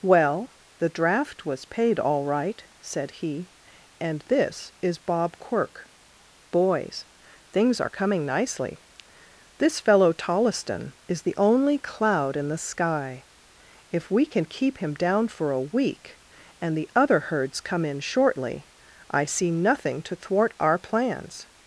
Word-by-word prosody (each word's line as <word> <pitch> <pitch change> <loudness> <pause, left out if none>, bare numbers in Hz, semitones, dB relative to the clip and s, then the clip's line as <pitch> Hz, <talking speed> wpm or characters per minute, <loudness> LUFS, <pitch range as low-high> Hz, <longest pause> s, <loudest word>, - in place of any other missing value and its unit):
"Well, 180 - +5 0.3
the 165 - +1
draft 175 - 0
was 135 -3 -5
paid 230 -1 +1
all 145 -1 +1
right," 145 +9 -3 0.2
said - - -5
he; 165 +1 -7 0.5
"and 160 -2 -4
this 260 - 0
is 175 -2 0
Bob 170 0 -2
Quirk. - - -4 0.6
Boys, 175 -1 +1 0.5
things 230 +5 +3
are - - -1
coming 195 -5 0
nicely. 220 - -2 0.8
This 310 +2 +3
fellow 195 -5 +7
Tolleston 175 - -1
is 175 -4 -3
the 180 - -3
only 255 +8 +5
cloud 195 - 0
in 145 0 -3
the 155 +2 -3
sky. 150 -6 -3 0.7
If 170 -1 -3
we 215 +9 +4
can 210 - -1
keep 265 - -2
him 155 -6 -4
down 185 +8 +2
for 160 -9 -3
a 130 0 -2
week, 275 - -2 0.4
and 160 -2 -1
the 155 - -4
other 260 +3 +6
herds 135 -4 -3
come 175 -3 -2
in 145 -2 -4
shortly, 140 - 0 0.4
I 145 - +2
see 175 +4 0
nothing 170 - +1
to 180 - -7
thwart 205 +5 +1
our 155 +2 +4
plans. 225 +7 -3
175 Hz, 145 wpm, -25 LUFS, 155-220 Hz, 0.8 s, fellow